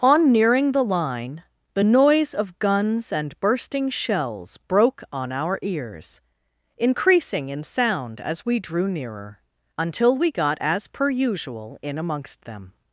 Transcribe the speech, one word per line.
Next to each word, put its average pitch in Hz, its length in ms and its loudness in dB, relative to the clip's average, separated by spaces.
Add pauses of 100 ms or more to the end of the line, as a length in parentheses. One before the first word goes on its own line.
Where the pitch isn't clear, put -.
On 294 280 6
nearing 247 400 4
the 269 120 2
line 151 600 -2 (320)
the 196 80 2
noise 285 520 4
of 190 240 -6
guns 208 540 0
and 151 260 -4
bursting 262 520 -2
shells 127 640 -4
broke 214 560 2
on 131 180 -4
our 151 320 -4
ears, 120 600 -8 (560)
increasing 247 720 2
in 143 120 -6
sound 151 560 -2
as - 280 -6
we 240 140 0
drew 175 280 -2
nearer, 110 520 -8 (380)
until 240 380 2
we 311 160 0
got 151 280 0
as 165 260 -2
per 277 240 -2
usual 160 720 -4
in 143 160 -6
amongst 160 460 -6
them. 101 300 -12 (180)